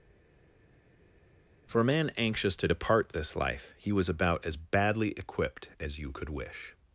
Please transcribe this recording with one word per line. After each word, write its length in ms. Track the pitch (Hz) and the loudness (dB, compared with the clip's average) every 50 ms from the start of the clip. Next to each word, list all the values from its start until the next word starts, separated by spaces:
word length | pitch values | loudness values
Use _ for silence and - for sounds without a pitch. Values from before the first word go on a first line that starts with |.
| _ - - - _ _ _ _ - - _ - - _ - - _ _ - - - - _ - - - - - - _ - - - - | _ -20 -20 -20 _ _ _ _ -20 -20 _ -20 -20 _ -20 -20 _ _ -20 -20 -20 -20 _ -20 -20 -20 -20 -20 -20 _ -20 -20 -18 0
For 140 | - 117 | 2 4
a 80 | 113 127 | 4 6
man 220 | 147 160 160 139 - | 4 4 2 0 0
anxious 400 | - 117 110 110 - - 101 - | 0 0 0 0 2 0 0 2
to 120 | - - | 2 2
depart 440 | 85 - - - - 110 113 - - | 0 0 0 2 4 4 4 2 0
this 240 | - 82 76 - - | -4 -4 -4 -2 -2
life 400 | 80 71 65 60 65 - - - | 0 -2 -2 -2 -4 -10 -18 -20
he 160 | - - 104 | -8 -4 0
was 160 | 104 98 92 92 | 2 2 2 2
about 380 | 87 80 95 87 85 - - | 0 2 2 2 2 0 -2
as 100 | 85 78 | -6 -6
badly 580 | 76 82 - - 98 101 104 104 110 110 104 - | -8 -4 0 2 2 4 2 2 2 0 -2 -2
equipped 540 | - - - - - 85 - - - - - - _ | -6 -12 -6 -2 -2 -2 -2 -4 -10 -18 -18 -12 _
as 180 | - 73 73 78 | -6 -6 -6 -6
you 140 | 76 67 | -8 -8
could 180 | 65 - - 76 | -8 -8 -8 -6
wish. 460 | 76 71 - - - - - - - _ _ _ | -6 -8 -8 -8 -12 -14 -14 -14 -18 _ _ _